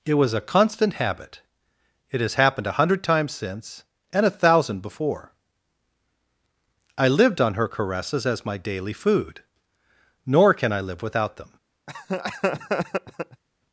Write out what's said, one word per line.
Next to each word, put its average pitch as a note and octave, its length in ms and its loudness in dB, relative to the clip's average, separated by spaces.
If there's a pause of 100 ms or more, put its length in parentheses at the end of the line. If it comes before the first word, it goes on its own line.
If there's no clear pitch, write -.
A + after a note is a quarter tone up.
"It D3+ 100 0
was C3+ 180 4
a A2 80 -2
constant G#3+ 520 2
habit; - 480 -6 (680)
it B2 120 -4
has A2+ 120 -2
happened C3+ 320 2
a G2 120 -4
hundred F#3 260 2
times D#3 300 0
since, G2+ 500 -10 (280)
and G3+ 140 2
a F#3+ 100 2
thousand D#3+ 460 4
before. A2 540 -8 (1600)
I C3+ 100 2
lived E3+ 320 4
on A2+ 140 2
her A2 140 0
caresses F#2+ 580 -4
as A#2+ 200 -4
my G2+ 120 -4
daily G2 360 -6
food, C3+ 500 -2 (840)
nor E3+ 300 6
can A#2 160 -2
I G2+ 100 -2
live F#2 220 -8
without A2 320 -2
them." - 160 -18 (2250)